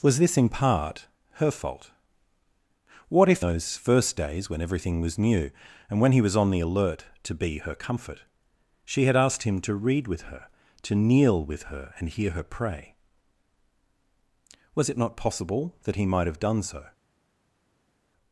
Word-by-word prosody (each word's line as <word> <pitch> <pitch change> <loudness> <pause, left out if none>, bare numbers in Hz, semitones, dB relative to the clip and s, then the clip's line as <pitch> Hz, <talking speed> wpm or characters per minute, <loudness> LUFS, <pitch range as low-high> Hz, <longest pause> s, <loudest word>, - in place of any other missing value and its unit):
Was 140 -2 +6
this, 175 +2 +4
in 125 -4 +5
part, 130 0 0 0.3
her - - +1
fault? - - -9 1.2
What 190 +3 +7
if, 180 - +4
those 85 -1 -2
first 125 -1 +3
days 85 +7 -5
when 85 -1 -5
everything 85 -1 -3
was 85 +1 -4
new, 105 -10 +2 0.4
and 105 - -1
when 130 +3 +6
he 130 - +7
was 105 -1 +1
on 100 -2 +4
the 90 -2 0
alert 90 0 -1 0.2
to - - -6
be 80 -3 -4
her - - -8
comfort, - - -8 0.6
she 135 - +1
had 130 0 +5
asked 135 0 +3
him 100 -5 -1
to 105 - -3
read 130 +6 0
with 90 -3 -6
her, 65 - -17 0.4
to - - -3
kneel 110 - +5
with 75 -1 -9
her, 70 0 -13
and 85 - -5
hear 100 +5 -3
her 85 -1 -6
pray? - - -8 1.8
Was - - +1
it - - -4
not 115 -1 -2
possible 135 - -3
that 105 -2 -4
he 105 - 0
might 90 -2 +1
have 80 -3 -6
done 105 0 0
so? - - -10
105 Hz, 170 wpm, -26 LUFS, 85-125 Hz, 1.8 s, What